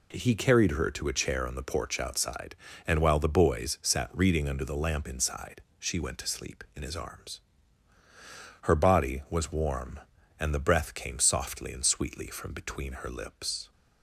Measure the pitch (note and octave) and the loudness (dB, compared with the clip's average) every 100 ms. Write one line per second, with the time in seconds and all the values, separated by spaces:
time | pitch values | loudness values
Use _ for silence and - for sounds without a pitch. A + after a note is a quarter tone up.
0 | _ F2+ B2 G#2+ - A#2+ G2 C2+ G1+ - | _ 0 2 2 6 6 6 4 -2 -2
1 | C#2+ C2 - C2 B1 B1+ C#2 D2 A1+ - | -2 0 0 -2 -2 -6 -4 -4 -2 -4
2 | B1 - - - - - - - - D#2+ | -4 -4 -4 -6 -12 -16 -18 -10 0 4
3 | D#2+ D2+ D2+ C#2+ D#2+ A#1 A#1 - - - | 6 4 4 6 6 4 -4 -4 -2 -2
4 | - - F#2 E2 C#2+ C#2 C2 D2 E2 D2+ | -2 2 4 4 0 -4 -4 -2 -2 -2
5 | C#2 C2 - - - - - _ - E2 | -4 -2 -2 -2 -12 -16 -20 _ -4 -4
6 | C2 - - - - - - - C#2 - | -4 -6 -8 -6 -10 -14 -16 -10 -8 -8
7 | - - - - _ _ _ _ _ _ | -10 -12 -16 -16 _ _ _ _ _ _
8 | _ - - - - - - E2 F#2+ F#2 | _ -20 -18 -18 -18 -6 2 6 8 6
9 | C2+ C2 - E2+ - D#2 D2+ C2 B1 C2 | 4 -6 -4 -4 -2 -2 -2 -2 -6 -14
10 | - _ _ - D#2 C#2+ C#2+ E2 - - | -18 _ _ -6 -2 0 4 2 2 -10
11 | B1 C2 - - C2 - C2+ C2 B1+ - | -10 2 2 2 -4 -8 -10 -2 -2 0
12 | - - - - - - - - C2+ B1 | -4 -6 -10 -10 -10 -8 -8 -8 -8 -8
13 | B1 A#1+ A1 _ - - - _ _ _ | -10 -8 -12 _ -6 -6 -10 _ _ _